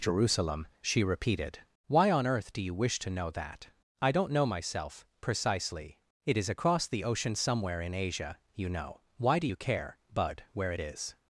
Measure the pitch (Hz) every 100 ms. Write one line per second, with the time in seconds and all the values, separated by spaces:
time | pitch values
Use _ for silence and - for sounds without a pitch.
0 | 101 90 117 - 82 78 78 _ - 120
1 | 95 87 - 92 76 - - _ - 147
2 | 202 160 127 127 - - 92 90 120 -
3 | - 92 85 82 76 - - _ _ _
4 | 131 156 196 147 139 92 - 92 76 -
5 | - _ - 110 120 95 - 82 76 -
6 | _ _ - 110 98 101 170 170 - 110
7 | 113 117 123 104 - 120 95 87 87 92
8 | 95 - 76 80 _ - 90 90 71 -
9 | _ - 120 165 156 92 - 98 73 -
10 | _ 101 80 - - 104 95 85 76 67
11 | - - _